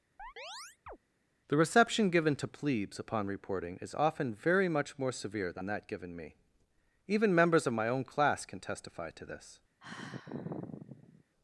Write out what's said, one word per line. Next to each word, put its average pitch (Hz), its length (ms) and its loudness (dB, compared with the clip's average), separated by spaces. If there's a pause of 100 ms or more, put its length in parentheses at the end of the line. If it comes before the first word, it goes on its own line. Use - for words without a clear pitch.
(1500)
The 147 100 4
reception 226 500 6
given 156 280 4
to - 120 -6
"plebes" 117 500 -2
upon 107 280 -2
reporting 92 560 -4
is - 120 -10
often 147 380 0
very 180 340 2
much 147 320 -2
more 131 140 0
severe 98 400 -4
than 92 160 -6
that 101 220 -4
given 90 260 -8
me. 80 220 -12 (720)
Even 208 260 4
members 170 320 6
of 127 80 0
my 110 140 0
own 131 160 0
class 139 420 2
can 95 140 -12
testify - 500 -8
to - 160 -14
this. - 320 -14 (1900)